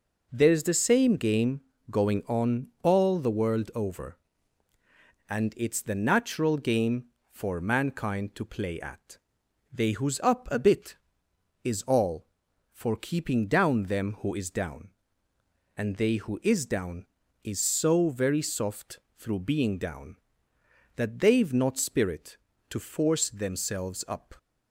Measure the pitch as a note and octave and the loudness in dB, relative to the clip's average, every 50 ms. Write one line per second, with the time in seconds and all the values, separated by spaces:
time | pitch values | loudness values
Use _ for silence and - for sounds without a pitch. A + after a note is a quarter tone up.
0 | _ _ _ _ _ _ B2 A#2+ C#3+ D#3+ E3 D#3 D3+ F3+ E3+ - - - A#3+ C4 | _ _ _ _ _ _ 2 6 6 6 6 6 2 0 0 0 4 4 4 6
1 | C4 B3+ G#3 C3 - A2 G#2+ A2 A#2 B2 C3+ C#3 _ _ _ _ _ - G#2 G#2+ | 6 4 4 4 2 2 4 4 2 2 0 -4 _ _ _ _ _ -4 0 2
2 | G#2 G#2 G#2 G2+ - - A#2+ A#2 A#2 A#2+ A#2+ A#2+ C3+ - _ _ - E3+ F#3 F#3+ | 2 4 2 0 0 0 0 2 2 2 0 0 -2 -8 _ _ 2 4 4 4
3 | F#3+ F#3+ F#3 F3 C3+ A#2+ G#2+ G#2+ A2 A2+ A2+ A2+ A2 - - A#2 G#2 F#2+ F2+ - | 4 2 0 0 0 -2 0 2 0 0 0 -2 -2 -4 -4 -4 -4 -4 -6 -8
4 | C2 C2 - _ _ _ _ _ _ _ _ _ _ _ _ _ _ _ _ _ | -12 -12 -14 _ _ _ _ _ _ _ _ _ _ _ _ _ _ _ _ _
5 | _ _ _ _ _ _ G2+ G#2+ A2 G#2+ - - A#2 A2+ - - - A#2 G2+ G2 | _ _ _ _ _ _ -2 -2 -2 -2 -2 -4 -6 -4 -4 -6 -6 -4 -4 0
6 | G#2 C3+ F#3 A#3 A#3+ - - - D#3 D#3 D#3 C#3+ B2+ B2+ A#2 A2 A2+ A2+ A#2+ B2 | 2 2 2 2 0 -4 -4 -2 0 0 0 0 0 0 2 2 2 2 0 -2
7 | B2+ _ _ _ _ _ _ - - G2 F2+ E2+ E2+ G#2 A#2+ C3 C#3 C#3 C3+ - | -6 _ _ _ _ _ _ -6 -4 -4 -4 -2 -2 0 0 0 0 -2 -4 -4
8 | - G#2+ G2 G2+ G2+ G2+ _ - G#2+ - - - G2+ F2+ E2+ E2 - C#2+ - _ | -6 -4 -4 -4 -6 -6 _ -10 -10 -10 -6 -6 -6 -6 -6 -8 -10 -12 -14 _
9 | _ _ - _ _ _ _ _ _ _ _ _ _ _ - A2+ A2+ A2 G#2+ F#2+ | _ _ -20 _ _ _ _ _ _ _ _ _ _ _ -4 -2 0 0 0 0
10 | C3+ C#3+ C#3 - - B3 B3 B3 - - - - B2+ G3+ G3 - - - - _ | -2 -4 -4 0 0 0 0 0 -4 -6 -6 2 4 4 4 4 -2 -20 -20 _
11 | _ _ _ _ _ _ _ _ _ _ _ _ _ B2+ A2+ G#2 - - C3 B2 | _ _ _ _ _ _ _ _ _ _ _ _ _ -4 -4 -4 0 2 2 2
12 | G#2 F2+ E2 F2 _ _ _ _ _ _ _ _ _ _ _ - - A#2+ A2 - | 2 2 -2 -8 _ _ _ _ _ _ _ _ _ _ _ -6 -2 -2 -2 -2
13 | - - E3+ F3 D#3+ - C3 A#2 G#2+ G2 D3+ F3+ G3 D#3+ C3 A2 G2 F#2 G2+ G2 | -4 -4 -4 -4 -2 0 0 0 0 2 2 2 4 4 2 0 0 0 -2 -2
14 | G2 G2+ G2+ - - G2+ D#2+ G2 F#2+ - _ G#2+ F#2+ E2 C2+ A#1+ - - _ _ | -2 -4 -6 -4 -6 -4 -4 -4 -8 -4 _ -4 -4 -4 -6 -14 -18 -20 _ _
15 | _ _ _ _ _ _ _ _ _ _ _ _ _ _ _ - G#2 G#2 F#2+ F#2 | _ _ _ _ _ _ _ _ _ _ _ _ _ _ _ -6 -4 -4 -2 0
16 | A2+ A2 A2+ G#2+ - - G#2 - - G3+ A#3 F#3 B2+ - A#2 G2 F#2 F2+ F2 F2 | 0 0 0 -2 -2 -6 -8 -2 2 2 2 2 0 -2 -4 -4 -4 -6 -10 -12
17 | - _ _ _ _ _ _ _ _ A2 G2+ - - - - - - D#3 E3 F3 | -14 _ _ _ _ _ _ _ _ -8 -6 -4 -2 -2 -2 0 2 4 4 4
18 | F3 E3 C3+ A#2+ B2+ C3+ C#3+ D3+ D3+ - - - A2+ G#2 G#2 - - _ - - | 2 0 0 0 0 2 2 0 -2 -4 -4 -2 -4 -4 -4 -8 -16 _ -20 -20
19 | _ _ _ _ - - G#2 F#2+ F#2 A2+ D3 D#3 C3 G#2+ G2 F2+ F2+ F2 D2 C#2 | _ _ _ _ -6 -4 -4 -2 0 -2 0 2 2 0 0 -2 -4 -8 -8 -10
20 | C#2 C#2+ - _ _ _ _ _ _ _ _ _ _ _ _ _ _ _ _ - | -16 -18 -20 _ _ _ _ _ _ _ _ _ _ _ _ _ _ _ _ -4
21 | A#2+ A2 A#2 A#2+ - G#3 B3 B3+ A3+ D3+ B2 B2 C3 C3+ B2+ - - - _ C#3+ | -4 -4 -2 4 4 6 6 6 2 2 2 2 2 2 0 -2 -6 -2 _ 0
22 | A2 F#2 D#2+ - _ - - _ _ _ _ _ _ _ - A#2 - - - - | 0 0 -2 -8 _ -20 -20 _ _ _ _ _ _ _ -8 -8 -8 -6 -4 0
23 | D#3 D#3 D#3+ D3+ - - - G2+ G#2 F#2+ F#2 - - - G#2+ F#2+ F#2 F#2 F#2 - | 2 2 2 0 -2 -4 -4 -6 -4 -4 -4 -4 -6 -4 -4 -4 -6 -6 -8 -10
24 | - - - - _ _ - - _ _ _ _ _ _ | -8 -8 -8 -10 _ _ -20 -20 _ _ _ _ _ _